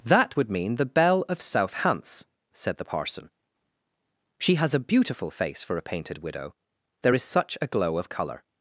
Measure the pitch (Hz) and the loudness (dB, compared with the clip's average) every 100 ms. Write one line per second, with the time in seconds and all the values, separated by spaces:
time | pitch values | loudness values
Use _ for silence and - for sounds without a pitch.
0 | 117 202 - - 113 92 92 117 135 160 | 6 4 4 0 0 0 0 0 2 4
1 | 170 185 - 180 - 113 95 - 185 95 | 4 4 0 -8 -2 0 0 0 0 -2
2 | - - - _ _ - - 85 - 80 | -6 -14 -14 _ _ -8 -6 -6 -6 -6
3 | 73 - - _ _ _ _ _ _ _ | -6 -8 -12 _ _ _ _ _ _ _
4 | _ _ _ _ - 175 156 139 123 247 | _ _ _ _ 2 2 2 0 2 2
5 | 233 - 80 - 80 - - 85 - 87 | 2 -2 -8 -4 -6 -4 -6 -6 -4 -8
6 | 78 76 78 69 71 _ _ _ _ _ | -6 -8 -8 -8 -10 _ _ _ _ _
7 | 127 127 - 185 - - - 110 85 82 | 4 4 2 0 0 -6 -4 0 0 -2
8 | 90 - 80 60 _ _ | -4 -6 -6 -8 _ _